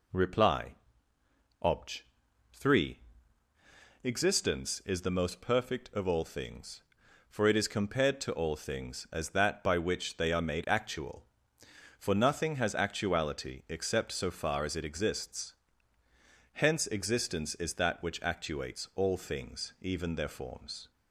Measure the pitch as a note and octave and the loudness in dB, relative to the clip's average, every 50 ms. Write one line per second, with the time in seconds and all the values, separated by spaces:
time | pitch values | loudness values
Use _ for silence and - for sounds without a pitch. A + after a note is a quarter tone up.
0 | _ _ - F#2 F#2 F2+ - A2 G#2+ F#2+ C#2+ B1 A#1 A#1+ - _ _ _ _ _ | _ _ 2 2 2 4 6 6 6 6 6 2 -4 -10 -14 _ _ _ _ _
1 | _ _ _ _ _ _ _ _ _ _ _ _ - E2+ D2+ - - - - - | _ _ _ _ _ _ _ _ _ _ _ _ 2 2 2 2 -2 -10 -12 -12
2 | - _ _ _ _ _ _ _ _ _ - - - C#3 C#3+ G2 D2+ C2 B1+ - | -12 _ _ _ _ _ _ _ _ _ -20 -2 4 6 6 6 6 2 -4 -14
3 | - - - - _ _ _ _ _ _ _ _ _ - - - - - - _ | -20 -20 -20 -20 _ _ _ _ _ _ _ _ _ -20 -20 -20 -20 -20 -20 _
4 | - B2+ A#2 - D#3+ F#3 F#3 - - G2+ D#2 C2 C2+ - - - - - F#2+ F2 | -4 -4 -2 2 0 2 2 2 0 0 0 0 -4 -6 -8 -6 -2 -2 -2 0
5 | F2+ F#2 F2+ F#2 F2+ F2+ - - - - A#2+ B2+ A#2+ - B2+ B2 - - - G#2+ | 0 0 2 2 0 0 -2 -8 -2 2 2 2 2 0 -6 -6 -6 -6 -4 -2
6 | F#2+ F#2 E2+ D#2+ D#2+ - - D2 C2 A#1+ A#1+ B1 - - - - _ _ _ _ | 2 2 2 2 0 -2 -6 -8 -8 -8 -10 -14 -14 -16 -16 -18 _ _ _ _
7 | _ - - - _ _ - - G#2+ G#2+ G#2+ G#2+ G#2 - - G#2+ G2+ G2+ - B2+ | _ -20 -20 -20 _ _ -2 4 4 6 6 4 2 0 0 -2 -2 0 2 2
8 | C3+ C#3 C3+ C3+ - A#2+ - - E2 D#2 D2+ D2 - - C#2 C2 C2 B1+ - - | 2 2 2 0 -6 -6 -2 0 0 0 -2 -4 -4 -8 -6 -6 -8 -10 -10 -12
9 | - - - E2 D#2+ - - F#2+ G2+ G#2 - - _ G2 F2+ F2 E2 F2+ F2+ F2+ | -12 -6 -6 -6 -6 0 2 4 4 4 2 0 _ 2 2 2 2 0 0 0
10 | - - - - E2 E2 E2+ E2+ E2+ D#2 D2 E2 - - G2+ A2 - - - E2+ | -2 -8 -2 0 0 2 2 2 0 0 -2 -2 0 2 0 0 0 -6 -8 -8
11 | C#2 - - - - _ _ _ _ _ _ _ - - - - - - - _ | -8 -10 -10 -14 -18 _ _ _ _ _ _ _ -20 -20 -20 -20 -20 -20 -20 _
12 | - - G2 G2+ A#2 C#3 D3+ - E3 D#3 D#3 C3 A#2+ G2+ - - G2+ G2+ - - | 0 2 4 6 6 4 4 2 -2 -4 0 0 -2 0 2 0 -2 0 0 -2
13 | A2 F#2+ F2 E2 D#2 D2 C#2+ - - C2+ C2 C2 - - D#2+ D#2 - - - A2+ | 0 2 2 2 2 0 -2 -6 -8 -8 -10 -10 -10 -10 -8 -6 -4 0 0 0
14 | - - - - G2+ F2+ - - - D#2+ C#2+ C#2+ D2+ D#2 - E2 D2 D#2 D2 D#2+ | 0 0 -6 -2 -2 -4 -4 -2 -2 -2 0 0 -2 -2 -4 -4 -6 -6 -4 0
15 | G#2 G#2 D#2 - - - - - - - - _ _ _ _ _ _ _ _ _ | 0 0 0 -2 -8 -8 -10 -10 -10 -10 -14 _ _ _ _ _ _ _ _ _
16 | _ _ _ _ _ - - - _ _ _ - C#3 D3+ E3 D3+ - - A2 G2+ | _ _ _ _ _ -20 -20 -20 _ _ _ 2 2 2 2 2 -2 -4 -4 -4
17 | F2+ G2 A#2 A#2+ - - - E2 D2+ D2+ - - E2+ E2 - - F2 E2+ - - | 0 0 0 0 0 -2 -2 -4 -2 -4 -4 -4 -4 -6 -2 0 0 0 0 0
18 | - E2+ E2 - - E2+ E2 - - - D#2+ C#2 C2 B1+ - - - - _ - | -6 -6 -6 -2 -2 -2 -2 -2 -6 -6 -4 -4 -6 -8 -8 -10 -12 -8 _ 0
19 | G2 F#2+ F#2 F2 - - E2 C#2 B1 - - - - - - _ - F#2 F#2 E2 | 2 2 2 0 -2 -4 -6 -6 -6 -10 -10 -10 -12 -12 -12 _ -4 -2 -2 -2
20 | F2 E2+ E2 D2+ D2+ C#2+ - - C2+ B1 B1 - - - - - - _ _ _ | -2 -2 -2 -2 -2 -4 -6 -8 -10 -10 -10 -12 -12 -14 -14 -14 -14 _ _ _
21 | _ _ | _ _